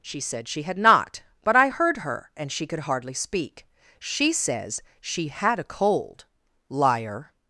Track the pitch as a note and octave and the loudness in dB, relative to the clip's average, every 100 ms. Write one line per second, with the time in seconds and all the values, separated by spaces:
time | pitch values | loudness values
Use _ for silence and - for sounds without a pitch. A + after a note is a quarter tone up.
0 | - D3 - A#2 A2+ D#3 D3+ F3+ A3 F3+ | -10 -8 -6 -8 -6 -8 -6 4 6 6
1 | - - _ _ G#3+ B3 C4+ - E4+ C4+ | 4 -12 _ _ 4 6 4 4 0 2
2 | D#3 A#2 - - C#3+ - D#3 D#3 D3 C3 | -4 -6 -8 -10 -8 -6 -6 -6 -2 -2
3 | B2 C3 - G3 C#3 - _ _ _ _ | -2 -8 -4 -4 -4 -10 _ _ _ _
4 | - - D4 D#4+ - A#2 G2 - - _ | -8 0 2 2 -2 -4 -6 -10 -12 _
5 | - - D#3 - G3+ A#3+ - - G3+ E3+ | -8 -4 -4 -2 0 0 -6 0 0 0
6 | - - - _ _ _ _ C3+ C#3 A#2 | -4 -16 -20 _ _ _ _ 2 2 2
7 | A2 G#2 D3 _ | -4 -10 -12 _